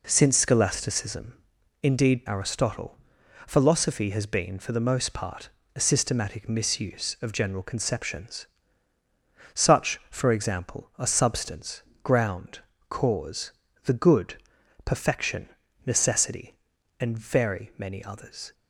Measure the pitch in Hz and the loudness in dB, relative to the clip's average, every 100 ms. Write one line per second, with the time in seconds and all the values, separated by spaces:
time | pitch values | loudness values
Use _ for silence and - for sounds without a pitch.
0 | - - 139 - - 117 98 - - - | 0 4 6 4 4 4 4 0 -4 -6
1 | 104 - 117 - _ _ _ _ 143 127 | -6 -12 -14 -20 _ _ _ _ 0 4
2 | 135 127 - 101 - - 117 - - _ | 4 4 0 -4 -4 -2 -2 -2 -12 _
3 | _ _ _ - - 151 139 165 - - | _ _ _ -20 2 4 6 4 0 -2
4 | 104 104 101 101 87 95 - 117 120 127 | -2 -2 -2 -2 -4 -8 -4 -2 0 0
5 | - - 90 - - _ _ 135 - 143 | -2 -6 -8 -10 -18 _ _ -4 2 2
6 | - 123 101 107 - 113 107 - 98 - | 2 -2 -2 -6 -4 -2 -2 -4 -6 -6
7 | - - 117 104 104 95 - 113 - 120 | -8 -6 -6 -2 -2 -2 -6 -6 -4 -4
8 | - - 98 - - _ _ _ _ _ | -6 -10 -12 -14 -16 _ _ _ _ _
9 | _ _ _ _ - - - 151 - - | _ _ _ _ -12 0 6 6 4 -8
10 | _ - 131 110 110 90 87 - - - | _ 0 2 2 0 -4 -6 -14 -16 -6
11 | 123 - 127 - - 76 - - _ _ | -2 2 2 0 -8 -10 -12 -14 _ _
12 | - 123 110 90 95 - _ _ _ - | 2 4 4 -4 -10 -20 _ _ _ 0
13 | 131 98 71 90 - _ _ _ - 123 | 0 0 -4 -10 -12 _ _ _ -2 4
14 | 175 127 90 - _ _ _ - - - | 6 6 2 -14 _ _ _ -10 -4 -2
15 | - - - 92 - _ _ _ - 117 | -2 -2 -6 -6 -12 _ _ _ -2 0
16 | - - - - - _ _ _ _ _ | 2 0 -2 -4 -14 _ _ _ _ _
17 | 120 113 - 139 113 92 110 - 98 95 | -6 -6 -2 0 0 -4 -10 -12 -10 -10
18 | 98 101 - - - _ | -12 -14 -16 -16 -16 _